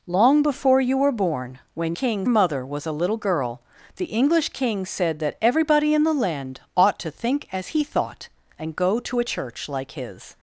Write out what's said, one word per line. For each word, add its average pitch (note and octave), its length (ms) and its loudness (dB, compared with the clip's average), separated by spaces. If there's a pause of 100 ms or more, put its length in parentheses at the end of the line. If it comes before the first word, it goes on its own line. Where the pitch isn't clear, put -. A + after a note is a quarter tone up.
"Long A#3 340 4
before C4+ 400 2
you C4 160 0
were C#4 140 2
born, C#3+ 480 -4 (160)
when E3 180 -2
king G#3 340 -2
mother E3+ 400 2
was D3 220 -6
a D#3 40 -4
little F3+ 260 0
girl, C#3 440 -2 (360)
the F#3 80 -4
English C#4+ 440 2
king G#3+ 340 -2
said E3 360 -2
that D#3 200 -2
everybody D4+ 540 2
in D4+ 100 4
the D#4+ 100 2
land D3 460 -2 (160)
ought F#3+ 240 4
to D#3 120 -6
think C4+ 400 -2
as F#3 160 -6
he D4+ 160 0
thought, - 440 -4 (300)
and D#3 180 -8
go F#3+ 240 0
to A#3+ 200 -4
a A#3+ 40 0
church D3+ 460 -6
like C3+ 260 -6
his. A2+ 440 -10 (160)